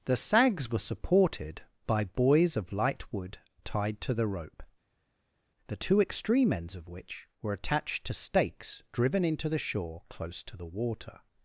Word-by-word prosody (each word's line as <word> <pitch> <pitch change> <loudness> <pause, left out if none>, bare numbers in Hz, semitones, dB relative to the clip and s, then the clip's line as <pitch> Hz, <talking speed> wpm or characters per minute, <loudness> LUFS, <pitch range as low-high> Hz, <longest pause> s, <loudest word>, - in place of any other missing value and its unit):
The 130 - +2
sags 205 - +4
were 115 - 0
supported 175 - +1 0.2
by 110 -1 0
buoys 140 - +4
of 100 -3 -5
light 125 +7 -2
wood 95 -3 -7 0.3
tied 105 0 -4
to 125 - -2
the 115 0 0
rope, 90 -7 -7 1.0
the - - -7
two 200 +2 +4
extreme 230 +5 +4
ends 85 +2 -6
of 85 -1 -14
which 90 +1 -12
were 105 - -3
attached 100 - -2
to - - -3
stakes - - 0
driven 130 +10 +1
into 155 -1 -1
the 155 0 -1
shore 85 - -4
close 85 +1 -2
to 110 - -11
the 85 -2 -12
water. 115 +3 -6
110 Hz, 165 wpm, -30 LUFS, -, 1.0 s, sags